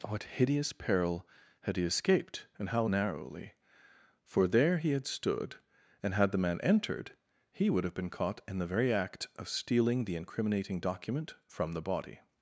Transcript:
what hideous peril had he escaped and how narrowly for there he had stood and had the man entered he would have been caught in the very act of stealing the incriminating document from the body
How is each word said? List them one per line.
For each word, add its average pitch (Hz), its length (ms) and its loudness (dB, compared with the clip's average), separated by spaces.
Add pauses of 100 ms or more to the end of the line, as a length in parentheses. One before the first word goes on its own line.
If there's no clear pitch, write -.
what 104 160 -4
hideous 143 500 0
peril 90 540 0 (340)
had 95 160 -2
he 90 60 2
escaped - 640 0 (100)
and 98 120 -4
how 113 200 0
narrowly 98 680 -2 (720)
for 95 220 4
there 139 320 4
he 156 140 0
had 139 160 -2
stood - 480 -2 (480)
and 98 100 -2
had 101 160 6
the 98 80 0
man 87 240 2
entered - 520 0 (380)
he 208 160 0
would 95 160 2
have 87 120 -4
been 90 140 -4
caught - 380 -4
in 95 120 -4
the 87 80 -2
very 113 260 2
act 95 320 -2 (120)
of 95 100 -10
stealing 120 560 0
the 92 120 -2
incriminating 98 640 -2
document 113 540 -4 (140)
from 82 240 -4
the 82 100 -4
body 82 380 -4 (220)